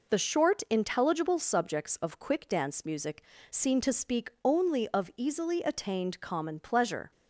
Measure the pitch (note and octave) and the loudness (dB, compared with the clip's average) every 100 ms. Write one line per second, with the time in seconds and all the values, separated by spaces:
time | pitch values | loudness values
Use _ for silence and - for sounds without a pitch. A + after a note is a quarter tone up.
0 | _ G3+ - D4+ E4 G#4 - A3 G#3 - | _ 0 2 4 4 4 0 0 2 2
1 | C#4 E4 E4+ F4 - F#3 E3 D3+ - - | 2 2 2 0 2 0 0 -4 -4 -6
2 | E3 - - C#4 - F3+ C#3 - D#3+ D3+ | -6 -8 -2 -2 0 -2 0 -4 -6 -4
3 | D3+ - _ - - - C4+ C4 C4+ A#3+ | -6 -8 _ -20 -12 -2 2 2 2 -2
4 | - A#3+ - _ B3+ D#4+ F#4 C#4 A3 G3 | -2 -4 -4 _ 0 2 2 0 0 -2
5 | F3+ - C4 D4 E4 F4 - - - F#3+ | -2 -4 -4 -2 -2 0 -2 -4 -2 -2
6 | F3+ F3+ - E3+ D#3 D#3 - A#3 A#3 C#3 | -2 -4 -6 -4 -4 -8 0 2 2 -2
7 | - _ | -8 _